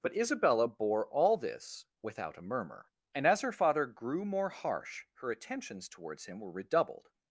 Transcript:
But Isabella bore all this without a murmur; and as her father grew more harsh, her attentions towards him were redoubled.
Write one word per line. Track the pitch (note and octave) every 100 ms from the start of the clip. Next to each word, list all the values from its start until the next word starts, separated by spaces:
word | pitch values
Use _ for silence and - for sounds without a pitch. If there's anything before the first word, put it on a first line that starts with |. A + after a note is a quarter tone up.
But | F3 G3+
Isabella | A#3 B3+ E3 A2+ A#2
bore | - G#2+ G#2+ -
all | C#3 F3+ A3
this | A2 A#1 - - - _
without | A2 - E2 D#2
a |
murmur; | F2 B2 E2+ G1+ - _ _
and | C#3+ D3
as | G#3
her | C4
father | G#3 E3+ D3+
grew | C3+ G#2+ A#2+ D#3+
more | G3+ G3 F#3+
harsh, | - D#3+ E2 - - -
her | _ B2+
attentions | A2 - C4+ - G2 -
towards | - E2 D#2
him | - F#2+
were | G2+
redoubled. | F2 G2 D#3+ - - _ _ _